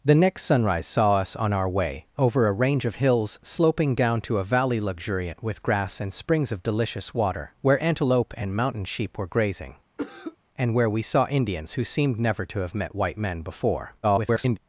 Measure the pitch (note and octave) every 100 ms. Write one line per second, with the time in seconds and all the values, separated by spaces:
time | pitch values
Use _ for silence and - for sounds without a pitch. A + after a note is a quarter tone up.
0 | C3+ D3+ F#3 - - C3+ A2 E2+ - -
1 | G#2 G2+ F#2+ - G#2+ G2+ F#2+ F#2+ E2 C#2
2 | _ - B2+ B2+ G#2+ G2 C3 C#3+ A#2 -
3 | C3+ A#2+ G#2+ - - - E3 D#3+ D3 A#2+
4 | A#2+ A#2 - G#2+ F#2+ B2+ C3+ A#2 G#2 E2+
5 | G#2 F#2+ F2+ D#2 A2+ - - G#2 F#2+ -
6 | G2 - - D#3+ C#3 G2 - G#2+ A#2 G#2+
7 | - B2 G2+ E2+ D2 _ C3+ C#3 E3 D#3
8 | C3+ B2+ A#2 - G2+ G2+ B2+ A2+ F#2 -
9 | G2+ - F#2 A#2 G#2 F#2 C2+ - _ -
10 | C#4+ - F4 _ _ - B2 A#2 A2+ A2
11 | - C#3+ B2+ C#3+ A2 E2+ E2 - A#2 -
12 | C#3+ A2 A#2 G#2+ F#2+ G#2 F2+ G#2 F2 G2+
13 | F#2 G#2 G#2 E2+ E2 - A#2+ C#2+ - -
14 | G#2+ G2+ A2+ A2+ C3 G#2+